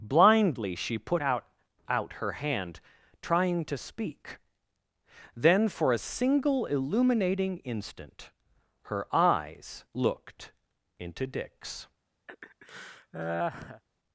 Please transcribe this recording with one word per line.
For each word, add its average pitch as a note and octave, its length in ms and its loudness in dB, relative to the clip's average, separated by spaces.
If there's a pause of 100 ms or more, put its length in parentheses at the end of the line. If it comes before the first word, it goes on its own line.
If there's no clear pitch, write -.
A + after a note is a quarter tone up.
Blindly, D3 720 4
she - 220 -4
put D#3 260 0
out C3+ 240 0 (440)
out A#2 260 -2
her G#2 180 -4
hand, G2+ 460 -4 (420)
trying F3 440 0
to C#3+ 120 -4
speak; - 640 -8 (960)
then, F3 320 6
for C#3+ 260 2
a A2+ 60 2
single C4+ 680 0
illuminating F#3+ 920 0
instant, - 720 -8 (520)
her - 300 -4
eyes A#2+ 720 0 (120)
looked - 580 -2 (460)
into F2+ 280 -6
Dick's. - 600 -10 (2250)